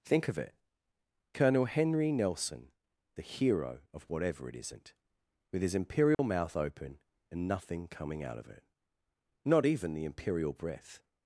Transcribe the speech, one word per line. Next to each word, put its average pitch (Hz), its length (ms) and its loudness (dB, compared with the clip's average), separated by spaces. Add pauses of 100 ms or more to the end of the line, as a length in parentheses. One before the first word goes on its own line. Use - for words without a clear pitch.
Think 156 240 4
of 92 100 -2
it: - 180 -8 (760)
Colonel 131 320 4
Henry 156 460 2
Nelson, 87 600 -2 (440)
the - 60 -8
hero 78 600 0 (120)
of 73 160 -12
Whatever 80 400 -2
it 60 60 -12
isn't, 58 380 -14 (580)
with 92 100 -2
his 92 140 0
imperial 147 480 4
mouth 90 320 0
open 71 460 -4 (280)
and 87 180 -2
nothing 87 400 -4
coming 76 360 -8
out 60 140 -8
of 57 100 -14
it - 160 -20 (800)
not 147 220 4
even 110 280 0
the 78 120 -4
imperial 78 480 -2
breath!" - 480 -10 (240)